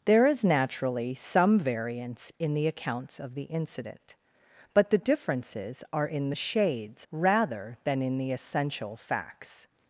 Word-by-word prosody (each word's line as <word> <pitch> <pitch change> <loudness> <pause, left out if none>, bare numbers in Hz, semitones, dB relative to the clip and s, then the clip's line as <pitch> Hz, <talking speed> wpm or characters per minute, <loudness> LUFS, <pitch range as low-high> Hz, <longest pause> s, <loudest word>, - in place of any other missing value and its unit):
There 220 +4 +8
is 280 -4 +3
naturally 130 - +2
some 185 - +5
variance 120 - -4
in 155 -3 -1
the 150 +1 +1
accounts 125 -5 -4
of 135 -2 -10
the 140 - -5
incident, 160 +1 -7 0.6
but 205 0 +6
the 215 - +6
differences 160 - -2
are 150 -1 +1
in 140 -2 -3
the 145 - -3
shades 130 - -1
rather 185 - +2
than 135 -2 0
in 130 0 -1
the 130 0 -3
essential 130 -4 -3
facts. - - -7
145 Hz, 145 wpm, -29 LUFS, 125-185 Hz, 0.6 s, There